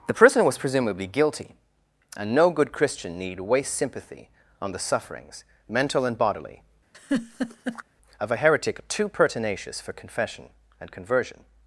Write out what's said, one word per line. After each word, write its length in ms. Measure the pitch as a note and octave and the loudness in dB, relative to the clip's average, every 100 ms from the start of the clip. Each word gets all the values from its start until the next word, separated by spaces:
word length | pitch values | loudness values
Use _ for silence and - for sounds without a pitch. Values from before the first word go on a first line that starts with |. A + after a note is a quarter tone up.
| - | -4
The 80 | |
prisoner 280 | A3 A#3+ C4+ | 8 8 8
was 140 | E3 - | 2 2
presumably 500 | C#3 C3 A#2 F#2 F#2+ | 0 0 0 -2 -4
guilty 480 | B2 D3+ - - - _ _ _ _ _ - | 2 2 0 -14 -18 _ _ _ _ _ -10
and 160 | G#2 | 0
no 160 | B2+ F3 | 4 4
good 220 | D3+ C#3 | 4 -2
Christian 460 | - C#3+ - F#2+ F2 | 0 -2 0 -10 -8
need 220 | F#2 F#2 | -8 -8
waste 340 | F#2+ C3 C#3 | 0 0 0
sympathy 560 | - C#3 A2 - C#2 - _ _ _ | -4 -4 -6 -16 -20 -20 _ _ _
on 100 | G2 | -8
the 80 | F#2 | -6
sufferings, 640 | - B2 - B1 C#2+ - _ _ - | -2 -2 -2 -14 -14 -20 _ _ -4
mental 360 | A2+ C#3 D3+ | 0 2 0
and 120 | B2+ A2+ | -2 2
bodily, 460 | A2 E2+ - - _ _ _ - - C4 - - A#3+ - B3+ A#3 _ _ _ - | 0 0 -8 -18 _ _ _ -20 -2 -2 -2 -8 -10 -8 -12 -12 _ _ _ -8
of 120 | G#2+ | -2
a 60 | A2+ | 0
heretic 500 | D#3 D3 - - _ | 2 0 -2 -6 _
too 220 | - G#3 | -4 -4
pertinacious 720 | - D3+ B2+ A2 F#2+ - - | 2 2 2 -4 -4 -8 -12
for 120 | - | -12
confession 560 | - G#2 - G#2+ - B1 _ _ _ | -14 -8 -4 -4 -6 -20 _ _ _
and 120 | F2+ | -16
conversion. 560 | - F#2 B2+ - - _ _ | -14 0 0 0 -10 _ _